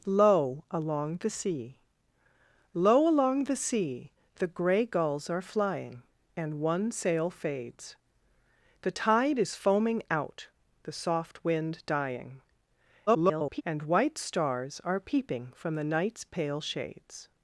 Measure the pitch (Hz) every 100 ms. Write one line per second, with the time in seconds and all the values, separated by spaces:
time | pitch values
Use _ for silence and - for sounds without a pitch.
0 | - 196 208 185 135 143 _ 170 156 151
1 | 147 175 220 - 202 151 117 135 _ _
2 | _ _ _ _ _ _ _ 175 190 254
3 | 320 302 262 269 277 269 - 233 160 123
4 | 135 _ _ - 180 - 175 196 233 175
5 | 160 147 - 175 185 214 202 151 123 123
6 | _ _ _ - 156 151 156 175 220 -
7 | 190 165 170 - 160 139 120 - - -
8 | _ _ _ _ _ _ _ _ 190 -
9 | 220 220 277 269 190 - 196 202 226 226
10 | - 160 139 - - _ _ _ - -
11 | - 165 165 - 170 160 160 160 - 147
12 | 135 123 127 131 _ _ _ _ _ _
13 | - 165 175 160 147 - 175 151 151 175
14 | 294 - - 185 147 123 135 - - 190
15 | - 285 - 131 127 - 170 156 151 160
16 | 202 - - 180 147 147 - 147 - -
17 | _ - - _